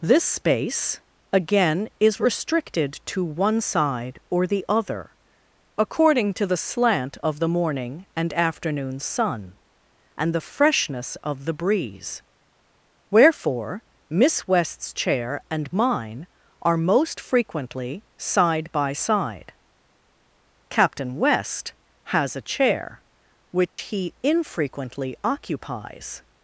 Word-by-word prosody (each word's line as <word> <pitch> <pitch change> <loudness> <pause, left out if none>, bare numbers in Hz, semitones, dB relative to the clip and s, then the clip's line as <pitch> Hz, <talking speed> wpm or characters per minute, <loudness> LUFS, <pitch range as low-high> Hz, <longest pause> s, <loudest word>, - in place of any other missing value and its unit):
This 260 - +6
space - - +1 0.3
again 190 0 +3
is 215 -1 +4
restricted 215 - 0
to 190 -2 -2
one 195 +7 +1
side 135 - -1
or 180 +1 +2
the 195 0 -1
other 215 +1 -1 0.7
according 245 -1 +3
to 205 +1 -1
the 180 -1 +1
slant 220 - +1
of 155 -2 -2
the 165 - +1
morning 160 -1 -2
and 165 0 -2
afternoon 150 -5 -1
sun 100 -8 -2 0.6
and 165 +2 0
the 165 -2 -3
freshness 165 - +2
of 145 -2 -5
the 165 - -1
breeze. 150 - -3 0.9
Wherefore, 210 - +5 0.3
Miss 230 - +3
West's 175 -3 +1
chair 125 +3 -1
and 155 -2 -4
mine 170 - -1 0.4
are 170 -1 +3
most 200 - +2
frequently 145 - -2
side 165 -4 +2
by 145 -2 0
side. 145 - -1 1.2
Captain 130 -1 +2
West 285 - +1 0.3
has - - 0
a - - -7
chair, 270 -2 0 0.5
which 180 -1 -2
he 190 -4 -4
infrequently 140 - -2
occupies. 280 +1 -5
170 Hz, 110 wpm, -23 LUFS, 140-210 Hz, 1.2 s, This